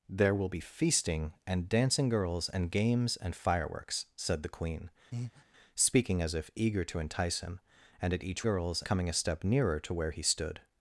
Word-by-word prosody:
"There 100 +1 +4
will 95 -2 -1
be 90 -2 -6
feasting, 80 - +1
and 90 -1 -2
dancing 130 +4 +4
girls, 85 -7 0
and 90 -2 -3
games 120 +4 +2
and 85 - -6
fireworks," - - -2
said - - -2
the - - -6
Queen, 85 +2 -7 0.9
speaking 110 -9 +5
as 85 +1 -2
if 80 -1 -5
eager 105 -4 +1
to 85 - -6
entice 85 +3 -2
him 90 0 -10 0.4
and 90 0 -1
at 90 - -1
each 95 +4 -5
girls 85 -7 0
coming 90 -1 0
a 85 - -3
step 85 0 0
nearer 110 - +3
to 80 +3 -6
where 80 -2 -2
he - - -10
stood. - - +1
90 Hz, 185 wpm, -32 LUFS, 85-105 Hz, 0.9 s, speaking